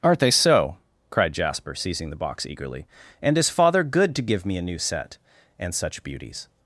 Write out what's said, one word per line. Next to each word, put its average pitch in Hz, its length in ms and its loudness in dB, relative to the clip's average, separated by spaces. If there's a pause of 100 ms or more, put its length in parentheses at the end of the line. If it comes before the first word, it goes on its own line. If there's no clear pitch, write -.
"Aren't 165 160 6
they 127 120 4
so?" 98 460 4 (320)
cried 87 240 2
Jasper, 73 420 -4
seizing 80 340 -6
the 71 60 -10
box 76 300 -6
eagerly. 69 400 -10 (360)
"And 151 160 2
is 165 120 2
Father 175 340 4
good 160 320 2
to 143 60 -2
give 107 240 -2
me 98 120 -2
a 87 40 -4
new 87 180 -6
set? - 380 -6 (420)
And 90 160 -6
such - 280 -6
beauties!" 65 440 -12 (180)